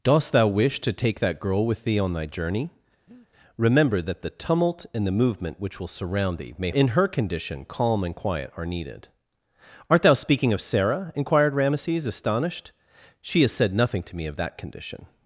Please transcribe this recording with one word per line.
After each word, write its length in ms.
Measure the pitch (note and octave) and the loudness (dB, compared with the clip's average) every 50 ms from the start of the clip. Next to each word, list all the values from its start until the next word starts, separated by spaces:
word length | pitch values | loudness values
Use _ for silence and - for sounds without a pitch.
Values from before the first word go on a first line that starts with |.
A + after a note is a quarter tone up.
| _ | _
Dost 280 | B2+ C#3+ D#3+ C#3+ - | 4 2 2 2 4
thou 160 | - B2+ A2+ | 4 4 4
wish 320 | G#2+ G2 G#2 A2 C#3 - - | 6 4 2 2 2 0 -2
to 140 | - B2+ G#2 | -4 -4 -2
take 260 | - B2 A2+ G2+ - | 0 -2 -2 0 0
that 200 | - F#2+ E2 D#2 | -2 -2 -2 -2
girl 280 | - G2 F#2+ G2+ A2 | -2 0 0 2 2
with 160 | A#2 A2 - _ | 0 -2 -2 _
thee 160 | A2+ G#2+ G#2 | 0 0 2
on 140 | G2 F#2 F2 | 2 0 0
thy 120 | D#2+ D#2+ | -2 -4
journey? 460 | D2+ - F2+ E2 E2+ F#2+ A2 C#3+ F3 _ _ _ _ _ _ _ _ A#3+ B3 A#3+ _ _ _ _ _ _ | -6 -4 -4 -2 -2 -2 -2 -4 -6 _ _ _ _ _ _ _ _ -20 -20 -20 _ _ _ _ _ _
Remember 440 | - A#2 A#2 B2 D3 D#3 C3 G#2 F#2 | 0 2 4 6 6 4 4 2 0
that 200 | E2 F2 F2+ - | -2 -4 -8 -6
the 80 | - D#2+ | -8 -10
tumult 560 | _ - - - E3 E3+ F3 E3+ F3 - - - - | _ -8 -2 -2 0 2 2 0 -2 -6 -14 -8 -4
and 100 | A2+ G#2 | -2 -2
the 60 | F#2+ | 0
movement 480 | F#2 G#2+ B2 B2+ G#2 - F#2 E2 - - | 2 2 2 0 0 -2 -6 -8 -6 -6
which 220 | G2+ F#2+ - - | -8 -8 -6 -8
will 80 | F#2 E2+ | -10 -10
surround 480 | - - F#2+ E2+ F#2+ G2+ G2 F#2 F2 | -8 -8 -6 -4 -2 -2 0 -2 -2
thee 180 | D#2+ D2+ A#1 A1+ | -6 -8 -12 -8
may 140 | D2 F#2 F2+ | -4 -4 -2
in 180 | - C#3 C#3 B2+ | 2 2 2 2
her 180 | G#2+ D#3+ G3 | 2 2 0
condition 600 | F#3+ - C#3+ A2+ F2+ E2+ D#2+ - - D#2 C2+ C#2+ | 0 0 -4 -2 -2 -4 -6 -6 -8 -10 -10 -10
calm 360 | - - - B2 A#2 A2+ G#2 | -14 -4 -2 0 0 2 0
and 120 | F#2 F2 E2+ | -2 -4 -6
quiet 360 | - - G#2 F2 D#2 C2 C2 _ | -4 -4 -4 -4 -4 -6 -8 _
are 80 | - E2+ | -8 -6
needed." 440 | E2+ F2+ E2+ D#2+ C#2 G#1+ - - _ _ _ _ _ _ _ _ _ _ _ - - - - - _ | -6 -6 -6 -8 -10 -12 -16 -20 _ _ _ _ _ _ _ _ _ _ _ -20 -20 -20 -20 2 _
"Art 100 | D#3+ E3+ | 2 6
thou 140 | - F3 C#3 | 8 6 6
speaking 400 | - - - C#3+ C3 - B2 G#2 | 6 4 2 2 4 4 2 2
of 60 | F#2 | 0
Sarah?" 520 | - - - G#2 F#2+ G#2 C3 F3+ G3 E3 - | 0 0 2 2 2 2 0 -2 -6 -6 -6
inquired 380 | C#3+ C#3 - E3 D3 D3 D3 | -6 -2 2 2 4 4 2
Rameses, 540 | C#3 C#3 C3+ C#3 C3+ - - E3+ E3 E3 D3+ | 2 0 0 0 0 -2 -2 -4 -4 -2 -2
astonished. 680 | A#2+ - - - A#2+ G#2+ A#2 D3 F3 - - _ - _ _ _ _ _ - - - _ _ | -4 -6 -4 -2 -2 -2 0 -2 -4 -6 -10 _ -18 _ _ _ _ _ -20 -20 -20 _ _
"She 220 | - - - F3+ | -14 0 2 4
has 100 | C#3+ A2+ | 4 4
said 220 | - - A#2+ G2 F#2 | 4 2 0 2 4
nothing 260 | G#2 A#2+ - - F#2 E2+ | 2 0 2 0 -4 -6
to 120 | - - | -6 -8
me 80 | E2+ D#2+ | -6 -6
of 120 | D#2 D2 | -6 -4
that 200 | - E2+ - _ | -6 -6 -6 _
condition." 480 | - - E2 - - - - - - - - _ _ _ | -10 -14 -12 -12 -14 -14 -14 -14 -16 -16 -20 _ _ _